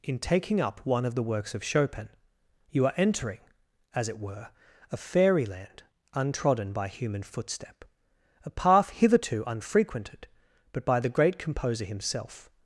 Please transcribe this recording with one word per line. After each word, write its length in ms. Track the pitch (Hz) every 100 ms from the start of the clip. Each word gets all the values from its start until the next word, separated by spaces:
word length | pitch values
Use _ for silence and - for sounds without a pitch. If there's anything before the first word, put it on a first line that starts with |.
In 160 | - 127
taking 400 | - 180 - 208
up 260 | 117 -
one 200 | 131 120
of 100 | 123
the 80 | 123
works 320 | 113 110 104
of 80 | 107
Chopin 460 | - 151 143 - 107 _ _ _ _ _ _
you 160 | 139
are 80 | 131 -
entering, 420 | 202 208 117 92 _ _ _ _ _
as 160 | - 113
it 100 | 110
were, 300 | 101 101 107 _ _ _ -
a 60 | -
fairyland 880 | - 180 190 180 107 92 98 - _ _ _
untrodden 600 | 135 135 135 147 120 98
by 140 | 104 98
human 360 | - 117 101
footstep 600 | 98 - - - - _ - _ _ _ _ _
a 60 | -
path 400 | - 180 190 196
hitherto 540 | - 226 233 - 110
unfrequented 840 | 113 113 - 208 220 120 98 - - _ _ _ _
but 120 | 135
by 140 | - 123
the 100 | 123
great 280 | 123 160 180
composer 480 | 160 143 127 117
himself. 680 | 98 101 - 123 - - - _